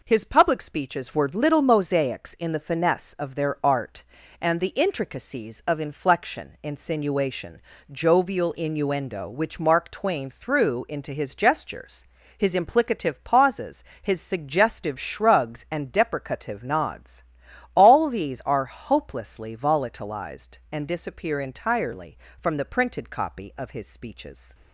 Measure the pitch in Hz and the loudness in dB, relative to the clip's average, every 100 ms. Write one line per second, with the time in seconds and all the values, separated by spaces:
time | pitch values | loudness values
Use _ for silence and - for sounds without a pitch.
0 | - 220 - 285 359 262 - 160 135 143 | 2 0 4 4 6 4 -2 -4 -6 -6
1 | 127 151 139 175 302 320 269 220 180 175 | -4 0 0 2 4 4 6 4 4 2
2 | 135 110 - - 170 156 - 165 175 139 | 2 -2 -8 -6 -4 -4 -2 0 0 0
3 | - - 139 131 143 - 143 127 104 - | -4 -6 -8 -2 -2 0 2 2 -2 -14
4 | _ - - - 170 170 185 - 370 - | _ -20 -20 -6 -2 -2 -2 0 0 0
5 | - 135 - 131 110 113 - 156 151 147 | -6 -6 -6 -8 -10 -8 -4 -2 -4 -2
6 | 185 170 - - 69 - 151 143 - 156 | 2 2 0 -10 -12 -12 -10 -6 -4 -2
7 | 143 139 135 - 85 - _ - - 139 | 0 0 -2 -4 -12 -16 _ -20 -16 0
8 | 165 175 175 190 170 - 156 156 143 143 | 4 6 4 -2 -2 -2 -4 0 0 -2
9 | 135 101 90 123 156 - 160 165 - - | -4 -6 -8 -6 -6 0 4 4 2 -6
10 | 196 160 135 - - 285 190 123 - 147 | -4 -4 -6 -10 -2 2 2 0 -6 -8
11 | 139 139 135 - 220 - - - - - | -8 -6 -6 2 2 2 -6 -12 -12 -16
12 | - _ - - 196 180 170 240 233 226 | -16 _ -20 -4 -2 0 0 0 0 -2
13 | 170 - - 240 277 - 98 - - - | -2 -4 2 4 4 2 -10 -12 -20 -10
14 | - 185 - 185 139 160 226 - 156 127 | -4 -2 -2 -6 -2 2 2 2 -4 -4
15 | - - 214 180 117 120 - 156 139 190 | -6 0 4 4 2 -6 -6 -6 -2 0
16 | 233 147 - 123 - 104 123 151 127 60 | 0 -2 -4 -6 -6 -10 -2 -2 -2 -6
17 | - - - _ - - - - 208 285 | -14 -14 -16 _ -20 -20 -2 8 10 10
18 | 320 233 147 127 - 139 131 - - 294 | 6 -2 -4 -4 0 0 0 -10 0 0
19 | - 123 107 - 110 113 143 156 123 - | 0 -8 -6 -8 -10 -2 2 2 0 -6
20 | 104 104 87 69 - - - 151 147 170 | -8 -6 -8 -12 -16 -18 -10 -8 -4 -4
21 | - - 165 143 135 - 220 233 139 95 | -6 -8 -4 -4 -4 -6 -2 -2 -2 -8
22 | 85 - - - 175 147 135 - 247 - | -14 -20 -20 -6 -4 -2 -2 0 -2 -4
23 | 120 - 92 - 98 - 131 120 101 - | -10 -6 -6 -6 -14 -10 -10 -8 -8 -8
24 | 120 92 73 69 - - _ | -12 -14 -16 -14 -16 -16 _